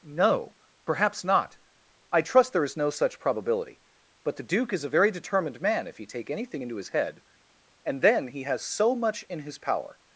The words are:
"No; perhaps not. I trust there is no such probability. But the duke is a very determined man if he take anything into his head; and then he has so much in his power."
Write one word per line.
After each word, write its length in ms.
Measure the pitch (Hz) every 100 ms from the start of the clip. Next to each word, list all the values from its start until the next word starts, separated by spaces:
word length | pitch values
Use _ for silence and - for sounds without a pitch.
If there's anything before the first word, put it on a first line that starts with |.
"No; 540 | 156 151 208 131 69 _ _ _
perhaps 380 | - 156 208 -
not. 340 | 180 190 95 - _ _ _ _ _
I 100 | 170
trust 320 | 165 254 247
there 100 | 180
is 120 | 143
no 140 | - 147
such 300 | - 139 -
probability. 640 | - 110 107 107 82 - _ _ _ _
But 120 | 151
the 80 | 139
duke 300 | 120 196 254
is 100 | 180
a 60 | 139
very 220 | 151 208
determined 500 | 180 - 196 156 123
man 260 | 185 208 92
if 100 | -
he 80 |
take 240 | 101 123 110
anything 340 | 160 240 147
into 160 | 123 110
his 120 | 92
head; 320 | 156 87 76 _ _ _ _ _ _
and 160 | - 139
then 280 | 180 233 131
he 160 | 139
has 180 | 131 127
so 340 | - - 220
much 280 | 247 226 - -
in 120 | 165
his 180 | 147 -
power." 400 | - 95 - - _